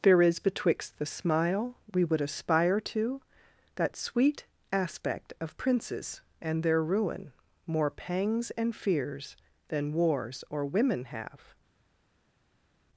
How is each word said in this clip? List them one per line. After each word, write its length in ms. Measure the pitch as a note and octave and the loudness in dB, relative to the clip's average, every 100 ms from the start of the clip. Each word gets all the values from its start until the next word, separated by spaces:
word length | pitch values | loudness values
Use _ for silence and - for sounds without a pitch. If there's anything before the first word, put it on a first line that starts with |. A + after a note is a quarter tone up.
There 200 | G3 F3+ | 8 8
is 160 | F3 F3 | 6 4
betwixt 580 | F#3+ - F3+ - - - | -2 0 0 0 -4 -8
the 80 | |
smile 720 | D3+ - F3 D#3+ E3+ G3 B3 - - | -8 -4 0 2 2 0 -4 -10 -4
we 100 | F#3 | -2
would 180 | E3 D#3 | 2 0
aspire 580 | D3 - - E3 F3 G3+ | 0 -6 2 4 4 2
to, 420 | - A3 A3+ C4+ _ _ - _ _ | -2 -2 -2 -4 _ _ -20 _ _
That 200 | - E3 | -2 -2
sweet 520 | - - A#3+ C#4 D4 - _ _ | -2 -4 2 2 2 -16 _ _
aspect 600 | G3 F3+ - - G#2+ - - | -2 -2 -4 -4 -4 -8 -10
of 200 | D#3+ - | -10 -4
princes 640 | C4+ B3+ - A#2+ - - _ _ | 0 0 -2 -8 -8 -14 _ _
and 200 | E3 D#3+ | -4 0
their 220 | D#3+ D#3+ | 2 2
ruin, 480 | D#3+ G3+ G3 - C#3 - _ _ - | 2 0 0 -4 -10 -20 _ _ -4
More 240 | D#3+ D3 | 0 0
pangs 600 | - - F3+ G#3 A3+ A#3 | -2 -4 -2 0 0 -4
and 240 | - A#3 A3 | -4 -4 -2
fears 600 | G#3 D#3+ C3+ C#3 - - _ _ _ | 0 0 0 -6 -12 -18 _ _ _
than 240 | D3+ D3 | -4 -2
wars 500 | D#3 E3+ C#3 A2+ C3 - | 0 2 0 -4 -10 -8
or 160 | D3+ C#3+ | -4 -2
women 400 | F3 C4+ C#3+ B2+ | 0 2 0 -4
have.'" 500 | A2+ G#2+ - - _ _ _ _ _ _ _ _ _ _ _ _ _ _ | -8 -8 -12 -20 _ _ _ _ _ _ _ _ _ _ _ _ _ _